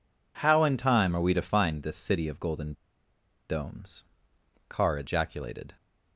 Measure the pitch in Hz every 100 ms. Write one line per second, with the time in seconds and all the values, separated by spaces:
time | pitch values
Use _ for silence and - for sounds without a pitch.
0 | _ _ _ - 151 156 156 131 131 120
1 | 92 87 90 90 - 104 87 76 76 -
2 | - 92 78 71 85 78 76 73 _ _
3 | _ _ _ _ - 78 71 - 92 -
4 | _ _ _ _ _ _ _ - 95 73
5 | 69 85 80 78 62 57 - - _ _
6 | _